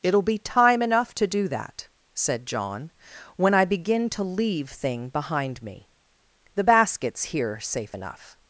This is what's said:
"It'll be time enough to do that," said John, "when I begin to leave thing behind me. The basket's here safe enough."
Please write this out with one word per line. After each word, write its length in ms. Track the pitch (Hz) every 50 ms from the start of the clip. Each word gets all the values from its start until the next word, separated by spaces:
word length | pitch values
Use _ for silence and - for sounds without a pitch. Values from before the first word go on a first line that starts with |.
| -
"It'll 180 | 180 185 202
be 160 | 180 214 220
time 440 | 208 _ - - 254 240 240 247 233
enough 320 | 233 233 226 226 247 - -
to 120 | - 214
do 220 | 185 190 202 202 175
that," 400 | 135 107 107 - _ - - _ _ _ _ _ _
said 320 | - - - 131 117 123
John, 440 | - 127 113 101 98 101 107 147 165 _ _ - - - - - - -
"when 180 | - 180 196 202
I 100 | 190 190
begin 440 | 180 202 180 165 208 226 233 233 226
to 140 | - - 196
leave 460 | 185 185 190 226 220 190 156 135 135
thing 380 | - - - 135 123 117 120 127
behind 540 | - 147 139 139 165 147 139 131 127 113
me. 280 | 113 104 92 92 - _ _ _ _ _ _ _ _ _ _ _ _ _ _
The 100 | 196
basket's 640 | 190 208 233 226 226 - - - - 117 - - -
here 360 | - - 156 120 110 107 107
safe 360 | - - - 123 107 - -
enough." 440 | 95 95 87 - - - - - _ _